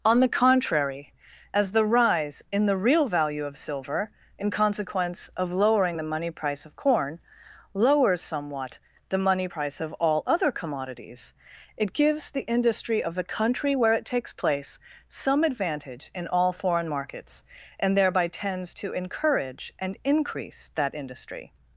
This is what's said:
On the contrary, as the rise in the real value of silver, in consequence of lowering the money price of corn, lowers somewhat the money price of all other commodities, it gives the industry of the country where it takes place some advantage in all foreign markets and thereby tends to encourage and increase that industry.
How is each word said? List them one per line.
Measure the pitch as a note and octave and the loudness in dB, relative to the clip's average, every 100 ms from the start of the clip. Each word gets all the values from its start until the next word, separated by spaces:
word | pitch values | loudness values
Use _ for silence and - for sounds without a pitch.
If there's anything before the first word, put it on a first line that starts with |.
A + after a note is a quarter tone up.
On | A3 A#3+ | 4 4
the | B3+ | 4
contrary, | - B3+ C4 - D#3 C#3 C3+ C#3+ _ - - - | 4 6 6 4 0 0 -4 -14 _ -20 -20 -2
as | G#3 G3 | 0 2
the | G#3+ | 2
rise | G#3+ A#3+ A#3 E3+ D3 - - | 4 4 4 2 0 -4 -2
in | G3+ | 0
the | G#3 | 2
real | F#3+ G#3 D#4+ C4+ | 2 4 4 4
value | F3+ D3+ D3 | 2 2 0
of | D3 | -4
silver, | C#3+ - C#3 C3 D#3 G#3 _ - - | -4 -4 -4 -2 -4 -4 _ -20 -4
in | G3+ | -4
consequence | G3+ G#3+ G#3 F#3+ F#3+ F3 F3 - | 2 0 0 -4 -2 -2 -2 -4
of | - F3+ | -2 -2
lowering | F#3 G#3 A3 F3+ E3 | 2 4 4 2 0
the | |
money | D#3 D#3 E3+ | -4 -4 -4
price | E3 D3 C#3+ D3+ | -4 -4 -4 -10
of | - | -2
corn, | C#4 G#3 C#3 E3+ _ - - - _ | 2 2 0 -6 _ -20 -20 -20 _
lowers | G3 A#3+ D4 A#3+ F3 | 0 2 4 4 2
somewhat | - D3+ D3 C#3 B2+ - _ _ _ | -2 -6 -4 -6 -8 -10 _ _ _
the | F#3+ | 0
money | F#3+ F#3 | 2 0
price | F#3 E3+ D3 - | -2 -4 -4 -4
of | D#3 | -6
all | D3 E3 D#3 | 0 2 2
other | - - E4 | 2 0 0
commodities, | - E3 C#3 C3 B2 F2+ - - _ - - - - | -2 -6 -6 -6 -10 -12 -6 -6 _ -20 -20 -20 -6
it | G#3 | -4
gives | - D4 D4+ - | 2 2 2 -4
the | C4+ - | -6 0
industry | A#3 A#3 - - A3 | 2 2 0 -2 -2
of | E3+ | 0
the | F3 F3+ | -4 -6
country | - A3 B3+ C#4+ | 0 0 0 0
where | C4+ A3+ | 2 2
it | A3+ | 2
takes | - B3 - | 0 -4 -4
place | - E3 C#3+ C#3+ - - - _ | -2 0 0 -2 -4 -10 -20 _
some | - C4+ C#4+ | -2 2 2
advantage | D#4+ B3+ F3+ D3+ C#3+ B2 - | 2 0 -4 -4 -8 -14 -12
in | F#3 F3 | -10 -2
all | F3+ F3+ | 2 2
foreign | F3+ F#3+ E3+ E3 | 0 0 0 0
markets | C#3+ C#3 A#2 - - _ - - - | -4 -4 -10 -8 -8 _ -20 -20 -2
and | F#3+ | 2
thereby | G3 F#3+ F3+ F3 | 4 4 2 0
tends | - G3+ F#3 F3+ | -4 -6 -6 -8
to | - G3 | -8 -6
encourage | F#3 F3+ - D#4 A#3 C3 B2+ - - | -4 -6 -2 0 0 -2 -10 -14 -6
and | F#3+ G3 | -6 -4
increase | C4+ D4+ C#4+ C#3 F#2+ - - | 0 2 0 -6 -6 -6 -4
that | - C#3 | -2 -2
industry. | D3+ C3+ B2 - F2 A1+ _ _ | -4 -10 -10 -10 -12 -14 _ _